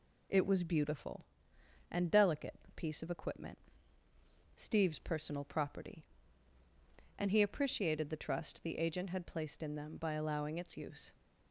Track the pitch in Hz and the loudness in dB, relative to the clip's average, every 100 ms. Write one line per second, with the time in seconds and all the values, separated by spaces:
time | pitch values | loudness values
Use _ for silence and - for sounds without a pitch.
0 | _ _ _ 190 - 190 170 160 147 147 | _ _ _ 4 6 2 4 2 2 -2
1 | - - - _ - - - - - 175 | -6 -8 -12 _ -20 -20 -20 -20 -4 0
2 | 175 208 196 151 - - - - 156 151 | 6 8 6 4 -4 -12 -14 -4 -4 -4
3 | 165 170 - - - - - - - - | -6 -4 -4 -4 -8 -12 -20 -20 -20 -20
4 | _ - - - - - - 214 190 151 | _ -20 -20 -20 -20 -12 2 4 4 2
5 | - 156 - 143 143 - 143 - - - | -4 -4 -2 -4 -2 -2 -2 -4 -10 -12
6 | - - - - - - - - - - | -16 -20 -20 -20 -20 -20 -20 -20 -20 -20
7 | - - 202 208 208 - 277 - 175 156 | -20 -4 2 4 4 2 -2 0 0 0
8 | 147 156 - 139 151 - 170 - 165 180 | -2 -4 -2 -2 -2 -6 -6 0 0 0
9 | 185 185 175 165 156 - 151 151 151 160 | -2 -4 -4 -6 -6 -4 -4 -4 -6 -4
10 | 165 156 156 151 147 160 180 - - 139 | -2 0 0 0 -2 -4 -6 -8 -8 -8
11 | - - - _ - | -10 -10 -20 _ -20